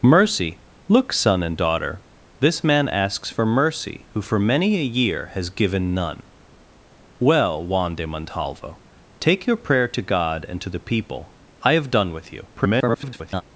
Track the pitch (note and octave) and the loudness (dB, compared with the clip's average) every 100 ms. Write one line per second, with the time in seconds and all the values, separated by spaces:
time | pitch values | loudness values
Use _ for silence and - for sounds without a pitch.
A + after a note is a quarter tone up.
0 | B2 E3+ G#3 - E2 - - - - A3+ | 6 6 4 0 -4 -6 -20 -20 2 2
1 | C4 - A2+ F#2 E2+ E2 E2+ E2 C#2+ - | 2 2 2 2 0 0 0 0 -4 -8
2 | - - - - D3 - D#3 D3 C#3+ G2+ | -14 -20 -20 0 0 2 0 2 2 0
3 | G2 - - - A2 A#2+ D#3 D3+ - - | -2 -4 -6 0 2 2 0 -2 -10 -12
4 | - A2 G2+ G#2+ G#2 C#3 G3 G3+ C3+ A#2+ | -8 -8 -2 0 2 2 2 0 0 0
5 | A#2 D#2 D2 G2 F2 - G2+ F#2+ F#2 F2+ | 0 0 -6 -6 -6 0 0 2 0 0
6 | E2+ C#2+ - - - - - - - - | -2 -6 -16 -20 -20 -20 -20 -20 -20 -20
7 | - - B2 D#3+ G2+ D#2 F2 F#2+ F2 E2 | -20 0 2 4 2 -2 -2 0 0 -2
8 | D#2+ D#2 D#2 E2+ C#2+ C#2+ - D2 - - | -6 -6 -8 -6 -6 -8 -14 -16 -20 -20
9 | - - - F#3+ - A3+ - C3 A#2+ - | -20 -2 0 0 0 -2 2 2 2 -4
10 | F#2+ F#2 E2 D#2+ C#2+ F2+ G2 F2 - A2+ | -2 0 0 -4 -6 -8 -6 -8 -4 -4
11 | - C2 - - - - B2+ D#3+ C3+ A#2+ | -4 -12 -14 -20 -20 -2 2 2 2 0
12 | F#2 D#2+ - - - - G2 A#2 B2 A#2 | 0 -6 -12 -18 -16 -2 0 2 0 -2
13 | C#3 A#2+ - F#2+ - | -6 -12 -8 -8 -8